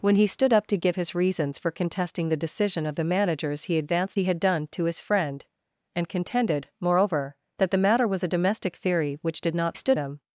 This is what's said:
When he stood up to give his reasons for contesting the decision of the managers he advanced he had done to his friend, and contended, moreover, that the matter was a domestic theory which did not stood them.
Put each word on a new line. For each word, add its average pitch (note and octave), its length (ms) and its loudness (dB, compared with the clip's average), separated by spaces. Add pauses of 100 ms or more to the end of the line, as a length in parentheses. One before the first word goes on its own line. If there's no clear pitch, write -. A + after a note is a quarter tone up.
When G3+ 140 4
he G#3 100 6
stood B3 260 2
up G#3+ 160 4
to G3+ 100 0
give F3 180 0
his F3 180 -4
reasons F3 460 0
for F3 100 -2
contesting E3+ 600 -2
the D#3+ 60 2
decision D#3+ 520 -2
of D3 80 -4
the D#3+ 80 -2
managers E3 640 0
he E3+ 120 0
advanced E3+ 400 -2
he F#3+ 80 2
had F3 160 0
done F3 320 0
to F3 120 -2
his E3 160 -2
friend, D#3 460 -2 (500)
and F3 140 -2
contended, F3+ 580 -2 (140)
moreover, F3 560 0 (200)
that F#3+ 140 2
the G3 60 2
matter A3 300 2
was F#3+ 180 0
a - 20 -4
domestic F3+ 480 0
theory D#3 460 -2
which E3 180 -2
did D#3+ 160 -2
not E3+ 220 -2
stood - 260 0
them. C#3+ 260 -6 (160)